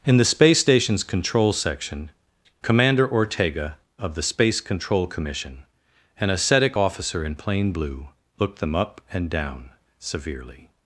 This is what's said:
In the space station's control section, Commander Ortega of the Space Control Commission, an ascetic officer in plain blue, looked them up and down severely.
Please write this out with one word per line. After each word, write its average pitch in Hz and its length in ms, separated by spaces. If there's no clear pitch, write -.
In 127 140
the 120 80
space 160 340
station's 120 440
control 107 500
section, 76 560
Commander 127 500
Ortega 82 640
of 80 180
the 82 80
Space 113 380
Control 92 460
Commission, 71 560
an 101 80
ascetic 127 480
officer 92 500
in 78 80
plain 101 400
blue, 71 360
looked 101 200
them 78 160
up 98 260
and 87 160
down 69 440
severely. 65 720